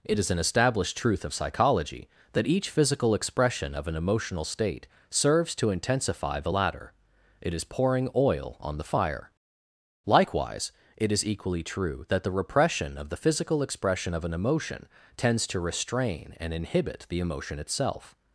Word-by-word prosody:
It 105 - 0
is 100 -2 +1
an 90 - +1
established 115 0 +3
truth - - +1
of - - -6
psychology - - +1 0.2
that - - +1
each 190 +5 +2
physical 140 -6 +3
expression 120 - +1
of 75 +1 -6
an 80 - -3
emotional 95 0 -1
state - - -3 0.2
serves 165 +3 +4
to 110 - +1
intensify 95 - -1
the - - -3
latter; - - -1 0.5
it 85 - -4
is 80 +1 -3
pouring 130 +1 +1
oil 135 +2 +2
on 75 +1 -6
the 75 - -7
fire. - - -1 0.7
Likewise, - - +3 0.3
it 110 -1 0
is 105 0 +3
equally 90 -5 -3
true 85 -10 -4
that 95 -1 +1
the 100 - -2
repression 90 -6 +2
of 75 +1 -10
the - - -6
physical 160 -1 +1
expression 95 -8 -1
of 85 +1 -3
an 85 - -4
emotion 135 - -1 0.3
tends 115 -3 +2
to 95 - -3
restrain 95 - -2
and 85 0 -6
inhibit 80 0 -2
the 85 - -3
emotion 80 -3 -5
itself. 75 - -3
95 Hz, 165 wpm, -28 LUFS, 85-125 Hz, 0.7 s, serves